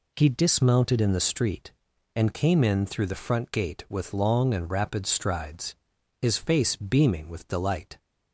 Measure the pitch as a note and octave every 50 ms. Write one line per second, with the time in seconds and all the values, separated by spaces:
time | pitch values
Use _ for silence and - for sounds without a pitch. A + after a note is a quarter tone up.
0 | _ _ _ - D3 D3 A#2+ - E3 E3+ - - C3 B2+ A#2+ B2+ B2 - B2+ A2+
1 | A2 G2+ F#2+ F2+ - - - - B2 G#2+ E2 - _ - _ _ _ _ _ _
2 | _ _ _ A2 A2+ G#2+ - - - D#3+ F3+ E3 B2+ G#2+ G2+ G2 G2 F#2+ - -
3 | G#2 F2+ F#2 - - - B2 A#2 A#2+ _ - A2 G2 D#2+ - - - _ G2 F#2+
4 | F2+ - - G2 G2+ G#2+ A#2 A#2+ B2+ C3 A#2 F2+ E2+ E2+ F#2+ F#2+ G#2 - - G#2+
5 | F#2+ - - - - G2+ F2+ E2 D2 D2 D#2 - - - - _ _ _ _ _
6 | _ _ _ _ - A#2+ G#2+ - - - E3 D#3 A#2 - - - G2+ F#2+ - C#3
7 | D#3 B2+ F2+ D#2 D#2 D#2+ E2+ E2+ - _ G2 F2+ F2+ G2 F#2+ D#2+ - _ - _
8 | _ _ _ _ _ _